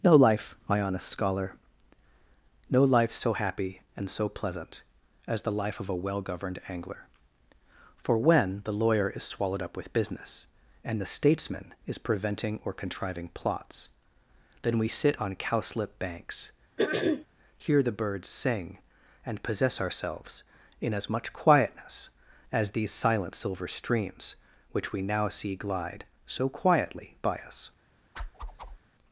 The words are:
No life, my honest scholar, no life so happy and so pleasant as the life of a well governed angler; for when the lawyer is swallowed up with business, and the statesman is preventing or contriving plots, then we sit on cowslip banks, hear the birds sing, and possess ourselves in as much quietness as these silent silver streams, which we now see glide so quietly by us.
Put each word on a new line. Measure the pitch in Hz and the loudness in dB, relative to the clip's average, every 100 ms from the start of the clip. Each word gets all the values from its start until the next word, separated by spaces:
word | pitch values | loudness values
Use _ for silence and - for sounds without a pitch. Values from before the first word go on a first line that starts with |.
No | 190 | 10
life, | 156 120 107 - - - | 10 10 6 -2 -14 -2
my | 104 | 0
honest | 101 92 - | 0 -4 -6
scholar, | - 101 95 95 - _ _ _ _ _ _ _ _ _ _ - | -2 0 0 -4 -8 _ _ _ _ _ _ _ _ _ _ 0
no | 127 | 4
life | 139 123 117 | 6 6 4
so | - 120 | 0 -2
happy | 107 101 - 95 95 _ | 0 -2 -2 -6 -6 _
and | - 98 | -8 -4
so | - 104 | 0 -2
pleasant | - 98 87 82 - _ _ _ _ - | -2 -4 -4 -10 -14 _ _ _ _ -4
as | 113 | -2
the | - | -2
life | 104 104 - | -2 -2 -4
of | 95 | -4
a | 90 | -2
well | 95 101 | -2 -4
governed | 95 90 92 92 - | -4 -6 -6 -6 -8
angler; | 87 87 - - _ _ _ _ _ _ - - _ | -8 -8 -12 -16 _ _ _ _ _ _ -20 -20 _
for | - 113 | 0 4
when | 139 160 95 98 | 6 6 4 -2
the | 104 | -4
lawyer | 104 113 110 98 | 2 4 4 2
is | - | -2
swallowed | - - 98 95 | -4 -2 -2 -2
up | 90 - | -6 -8
with | - | -4
business, | 113 107 - - - - _ _ _ | -2 -2 -4 -4 -4 -6 _ _ _
and | 127 113 | -6 -4
the | |
statesman | 95 - 147 156 - 85 - - | -2 2 4 4 0 -6 -10 -14
is | - - | -8 -6
preventing | - 104 104 101 110 107 | -2 -2 0 -2 -4 -4
or | - | -6
contriving | - 95 - 95 87 87 | -6 -8 -6 -6 -6 -10
plots, | - 113 90 - - - _ _ _ _ - _ _ | -4 -2 -2 -6 -8 -10 _ _ _ _ -20 _ _
then | 117 113 | 0 2
we | 110 | 0
sit | - 143 - | 2 0 0
on | 101 | -6
cowslip | 95 - 113 - 117 104 - | -4 -2 -2 0 -4 -6 -6
banks, | 92 85 - - - _ _ - - - 311 285 - _ _ _ | -8 -8 -8 -6 -8 _ _ -2 0 2 0 -2 -6 _ _ _
hear | - 147 | 2 4
the | 123 | 4
birds | 101 107 98 - | 0 -4 -2 -4
sing, | - 135 110 87 92 _ _ _ _ | -2 0 -2 -4 -12 _ _ _ _
and | - 107 | -8 -6
possess | - 104 131 - | -4 0 2 2
ourselves | 92 - 90 80 - - - - - - | -2 -2 -4 -8 -10 -12 -12 -20 -20 -6
in | 131 | -2
as | 104 - | -2 -2
much | 113 - | -4 -4
quietness | - - 147 117 - - - - _ _ - - | 2 6 8 6 -2 -10 -8 -8 _ _ -20 -4
as | 123 104 | -2 0
these | 113 107 | 0 0
silent | - 123 110 90 - | 2 2 2 -2 -4
silver | 104 92 90 | -4 -4 -6
streams, | - - 117 92 - - - _ _ _ | -8 0 0 0 -8 -12 -12 _ _ _
which | 107 - | -4 -2
we | 101 | -4
now | 95 107 104 | 0 0 0
see | - 104 95 | -2 -4 -4
glide | 101 92 85 - - _ - | -4 -4 -4 -10 -16 _ -8
so | - 135 | -2 -2
quietly | - 185 160 87 - - - | 2 4 4 2 -6 -16 -2
by | 107 90 - | -2 -2 -8
us. | - - _ _ _ _ - - - - - - - _ _ _ | -10 -10 _ _ _ _ -12 -12 -10 -14 -14 -16 -18 _ _ _